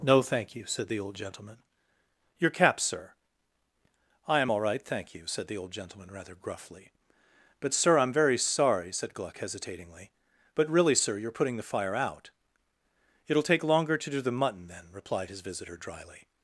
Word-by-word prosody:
"No, 135 -2 +7
thank 125 -5 -3
you," - - -12
said - - -4
the 110 - -4
old 100 0 -8
gentleman. 105 +3 -13 0.8
"Your - - +4
cap, - - +5
sir?" - - -2 1.1
"I 155 -1 +4
am 130 -4 +2
all 105 -2 +1
right, 105 -1 -1
thank - - -7
you," 80 - -17
said - - -4
the - - -7
old 90 0 -11
gentleman 95 -1 -13
rather 95 -2 -15
gruffly. 90 - -13 0.7
"But 140 -1 -3
sir 165 +3 +6
I'm 130 -3 +3
very 150 -5 +4
sorry," - - +2
said - - -4
Gluck - - -11
hesitatingly, 90 +1 -10 0.4
"but 155 0 +2
really, 170 0 +5
sir 100 - +3
you're 115 +3 -7
putting 125 -3 -1
the 105 - -10
fire 95 -2 -2
out." - - -4 1.0
"It'll 150 0 +3
take 165 +1 +4
longer 160 0 +3
to 155 - -8
do 140 -1 -2
the 130 -1 -2
mutton, 120 -8 -2
then," 85 0 -17
replied 95 -1 -6
his 95 +1 -13
visitor 90 -2 -10
dryly. 85 - -15
110 Hz, 185 wpm, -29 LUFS, 95-140 Hz, 1.1 s, No